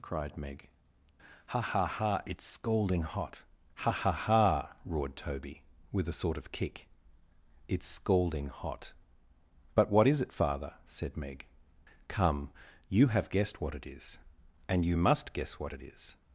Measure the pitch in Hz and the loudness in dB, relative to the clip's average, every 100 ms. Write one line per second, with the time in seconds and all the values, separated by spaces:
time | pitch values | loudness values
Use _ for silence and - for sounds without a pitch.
0 | - 82 73 - 71 71 - _ _ _ | -4 -4 -4 -6 -8 -10 -16 _ _ _
1 | _ _ - - - 123 113 104 87 - | _ _ -20 -20 -6 -4 0 0 0 0
2 | 107 98 - - - - 117 110 101 90 | 0 0 -4 -4 -2 -2 0 2 2 2
3 | 80 104 78 - - _ _ - - - | 0 -4 -6 -10 -20 _ _ -4 -2 0
4 | 98 82 - 110 104 73 71 - - 80 | 0 0 4 6 6 4 -2 -14 -4 -2
5 | 69 65 - 69 67 69 - - - 101 | -2 -6 -6 -6 -8 -14 -20 -20 -6 -2
6 | 85 - 85 76 - - 78 - - - | -2 -2 -2 -2 -8 -4 -4 -6 -20 -20
7 | - - - - - - - 95 - - | -20 -20 -20 -20 -20 -20 -6 -4 0 0
8 | - 92 90 78 71 - 80 64 - - | 4 4 4 -2 -6 -6 -8 -8 -14 -18
9 | _ - _ _ _ - - - 92 104 | _ -20 _ _ _ -20 0 2 4 6
10 | 117 147 - - 76 69 71 - - - | 6 4 -2 0 0 0 -6 -14 -10 -6
11 | 71 80 71 67 - - _ _ - - | -4 -6 -8 -10 -18 -20 _ _ -20 -20
12 | - - 87 73 71 - - - _ 98 | -8 0 2 2 -6 -14 -20 -20 _ 4
13 | 131 107 - 95 104 - 73 71 73 64 | 6 4 2 0 0 -4 -6 -6 -12 -12
14 | - - - - - _ - 92 85 85 | -14 -14 -18 -20 -20 _ 0 2 4 4
15 | 95 143 - - 67 - 71 67 64 - | 4 2 0 -8 -8 -8 -10 -10 -14 -14
16 | - - _ | -14 -16 _